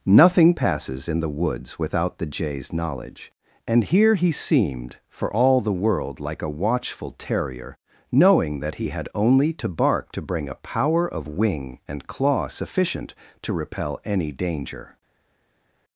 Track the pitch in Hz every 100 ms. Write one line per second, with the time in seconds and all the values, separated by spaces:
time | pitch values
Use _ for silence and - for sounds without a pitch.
0 | - 104 170 185 165 170 113 76 - 67
1 | 76 80 80 73 82 60 65 - 78 90
2 | 90 - 78 - 78 69 64 85 82 65
3 | 57 - - _ _ _ - 117 101 185
4 | 214 202 175 147 - 147 85 64 62 -
5 | _ - - 110 131 131 107 92 107 85
6 | 69 71 73 80 82 73 101 123 - -
7 | 69 - - 107 71 64 60 - _ _
8 | _ 123 185 160 78 71 73 - 80 80
9 | 73 98 113 135 151 160 101 82 139 90
10 | - - 78 85 71 65 - 113 139 165
11 | 175 82 73 76 110 78 65 65 - 73
12 | - - 135 120 69 - - - 180 73
13 | 58 - - _ - 90 76 - 76 71
14 | - 101 78 69 90 78 65 62 55 _
15 | _ _ _ _ _ _ _ _ _